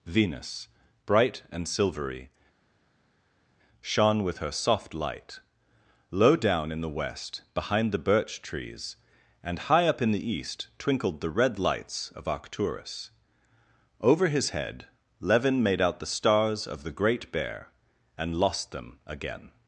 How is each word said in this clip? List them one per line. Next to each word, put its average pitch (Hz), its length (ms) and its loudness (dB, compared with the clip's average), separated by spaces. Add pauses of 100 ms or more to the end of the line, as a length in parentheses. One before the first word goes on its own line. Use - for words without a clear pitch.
Venus, 85 600 0 (380)
bright 110 460 2
and 85 160 -6
silvery, 71 640 -2 (1500)
shone 107 420 4
with 87 140 -2
her 76 140 -6
soft - 420 0
light 76 460 -8 (720)
low 110 240 6
down 90 360 0
in 80 100 -4
the 82 80 -4
west - 540 -8 (100)
behind 104 380 0
the 95 80 -2
birch 98 420 0
trees, 58 540 -10 (480)
and 87 160 -4
high 170 280 4
up 151 140 0
in 113 100 4
the 107 200 -2
east - 360 -8 (120)
twinkled 104 420 0
the 85 80 -2
red 104 300 2
lights 73 560 -2
of - 120 -8
Arcturus. - 840 -6 (920)
Over 160 240 6
his 147 240 0
head 64 380 -6 (320)
Levin 120 420 4
made 95 200 4
out 87 180 2
the - 80 -8
stars 110 580 2
of 69 180 -10
the 80 80 -6
Great 110 400 0
Bear 58 360 -6 (500)
and 82 180 -2
lost 92 360 0
them 60 340 -12
again. 71 460 -10 (160)